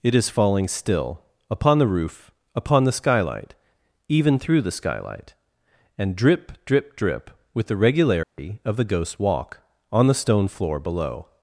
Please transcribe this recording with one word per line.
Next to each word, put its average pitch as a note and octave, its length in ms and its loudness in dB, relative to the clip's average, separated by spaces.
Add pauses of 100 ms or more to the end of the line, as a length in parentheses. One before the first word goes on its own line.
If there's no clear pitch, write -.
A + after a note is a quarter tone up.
It A#2+ 120 2
is A#2 140 2
falling G2 380 2
still; D#2 540 -4 (300)
upon D3 260 2
the C#3+ 80 4
roof, F2 460 -4 (220)
upon C3+ 300 2
the B2+ 140 0
skylight, F2 560 -2 (540)
even D3+ 300 2
through D#3+ 240 0
the F2+ 100 -4
skylight, G1+ 640 -8 (640)
and G2 180 -2
drip, C#3+ 360 2 (120)
drip, - 320 -2
drip, D2+ 340 -4 (220)
with A2+ 160 -4
the G#2 100 -4
regularity G#2+ 880 0
of G#2+ 120 -4
the A#2+ 80 -2
Ghost's F#2 340 -4
Walk, F#2+ 400 -4 (320)
on A#2+ 160 4
the C3+ 140 2
stone G#2 260 2
floor D#2 320 -4
below. D#2 500 -6 (140)